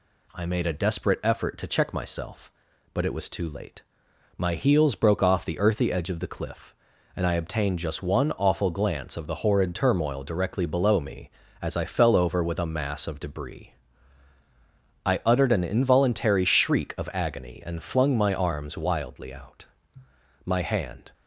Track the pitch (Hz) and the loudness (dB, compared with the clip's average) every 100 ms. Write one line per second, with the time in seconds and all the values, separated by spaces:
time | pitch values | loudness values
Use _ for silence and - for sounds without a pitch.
0 | _ _ _ - 87 90 85 78 104 - | _ _ _ -8 -2 0 -2 0 -2 0
1 | 107 92 110 113 87 - - - - 76 | 0 2 0 0 -2 -4 -4 -2 0 -2
2 | 60 - 57 - - _ _ _ _ - | -6 -8 -10 -12 -20 _ _ _ _ -4
3 | 85 67 - - 82 69 50 - _ _ | -2 -2 -6 -4 -6 -6 -12 -16 _ _
4 | _ _ _ - 90 87 139 147 151 - | _ _ _ -4 -2 0 4 6 4 4
5 | 107 101 92 92 - 78 104 107 117 90 | 4 6 4 2 0 2 2 4 0 0
6 | 82 85 87 - 69 - - _ _ _ | -2 -4 -4 -6 -8 -10 -18 _ _ _
7 | _ - 90 85 82 113 101 90 82 - | _ -2 0 0 0 0 0 0 -2 -4
8 | 90 104 151 - 98 92 98 85 104 76 | 0 2 2 2 0 2 0 0 0 -2
9 | - - 78 78 107 101 92 85 131 98 | -6 -8 -6 -2 2 2 2 2 2 2
10 | 76 67 69 85 92 - 85 87 101 98 | -2 -4 -6 -4 -2 -2 -2 2 2 2
11 | 71 - - _ - - 82 87 85 - | 0 -12 -16 _ -20 -8 -4 -2 -2 4
12 | 120 98 87 90 85 82 82 80 71 73 | 6 6 4 2 0 -2 -2 -4 -4 -4
13 | - 76 78 78 67 - - _ _ _ | -6 -6 -8 -8 -10 -12 -20 _ _ _
14 | _ _ _ _ _ _ _ _ _ _ | _ _ _ _ _ _ _ _ _ _
15 | 98 92 - 123 135 101 90 107 131 131 | 0 2 2 4 4 2 2 0 4 4
16 | 135 117 113 98 92 - - 135 73 - | 4 0 2 2 2 2 2 0 -2 -8
17 | 82 92 82 73 64 - - 85 - 131 | -6 -4 -4 -6 -12 -12 -8 -8 -2 2
18 | 139 120 104 98 90 76 73 82 80 82 | 4 4 2 2 0 -2 -6 -4 -2 -2
19 | 64 - 65 67 65 - - _ _ - | -4 -10 -12 -12 -16 -20 -20 _ _ -20
20 | - _ _ _ - 92 85 104 65 58 | -20 _ _ _ -2 -2 0 -2 -4 -12
21 | - _ | -20 _